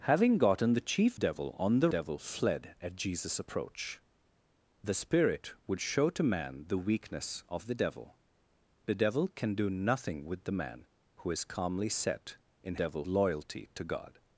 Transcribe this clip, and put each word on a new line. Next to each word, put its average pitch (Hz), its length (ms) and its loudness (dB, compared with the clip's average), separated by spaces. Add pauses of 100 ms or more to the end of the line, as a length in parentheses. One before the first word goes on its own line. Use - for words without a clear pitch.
Having 202 340 6
gotten 113 340 6
the 117 140 2
chief 226 340 2
devil 76 400 -2
on 110 220 4
the 170 100 6
devil 80 280 0
fled - 640 -2
at 90 160 -8
Jesus' - 420 -4
approach. - 600 -8 (840)
The 101 100 -2
Spirit 147 600 0 (140)
would 95 120 -2
show 143 300 2
to 175 140 0
man 76 440 -2
the 95 100 -2
weakness 92 720 -4
of 87 200 -6
the 120 80 -4
devil. 80 420 -4 (680)
The 107 80 0
devil 113 340 2
can 107 260 -2
do 104 140 0
nothing 95 560 -2
with 90 180 -6
the - 80 -4
man 67 340 -6 (340)
who 90 120 -4
is 80 140 -4
calmly 92 420 -2
set - 480 -4 (260)
in 90 140 -6
devil 78 300 -2
loyalty 90 680 0
to - 100 -10
God. - 360 -8 (180)